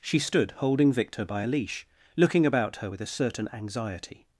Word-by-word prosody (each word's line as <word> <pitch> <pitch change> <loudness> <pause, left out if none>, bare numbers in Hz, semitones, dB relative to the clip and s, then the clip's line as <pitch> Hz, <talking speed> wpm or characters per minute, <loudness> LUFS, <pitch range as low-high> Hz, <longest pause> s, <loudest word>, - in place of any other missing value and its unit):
She 160 - +2
stood 150 - +2
holding 140 +1 +4
Victor 115 -3 -3
by 100 0 -4
a 105 - -3
leash, 145 +3 -3 0.3
looking 170 -1 +5
about 125 -7 +1
her 100 -3 -7
with 95 +2 -11
a 105 - -7
certain 115 -6 -3
anxiety. 105 -3 -8
120 Hz, 190 wpm, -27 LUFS, 105-145 Hz, 0.3 s, looking